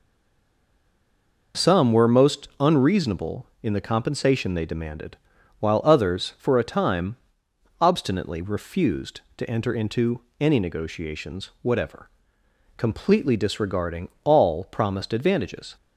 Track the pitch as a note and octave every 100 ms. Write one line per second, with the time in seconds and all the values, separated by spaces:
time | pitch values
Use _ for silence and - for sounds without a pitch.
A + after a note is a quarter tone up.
0 | _ _ _ _ _ _ _ _ _ _
1 | _ _ _ _ _ - - F#3+ B2 A2+
2 | A#2 A#2+ C#3+ - - _ C#3 D3+ C3+ G#3
3 | C3+ F2+ E2 G2+ - _ A#2 G2+ - A2+
4 | C3+ C#3+ C3+ C3 F#2+ F2 D#2+ D#2+ D#2+ D2+
5 | - - _ _ _ _ G#2 G#2+ D3 D#3
6 | F#2+ F#2 - - - B2+ A2+ G3+ E3+ F2+
7 | F2+ A#2 _ _ _ _ _ _ E3+ F#3
8 | - F#2 - E2 F#2+ G#2 - F#3+ C#3+ C#2+
9 | - - _ - - A#2 A#2+ A2+ G#2+ -
10 | A#2 A#2+ _ _ D3 C#3 F2+ D#2+ D#2+ -
11 | D#2 D#2 - F2 - _ B2 A2+ D#2+ -
12 | - _ _ _ _ _ _ - A#2 -
13 | - G#3+ D3+ A2 G#2 - G#2 F#2+ E2+ E2+
14 | F2+ _ - D3+ G2 D#2 - - G#2 F#2+
15 | - A2+ D#3+ G3 F#2+ - - - _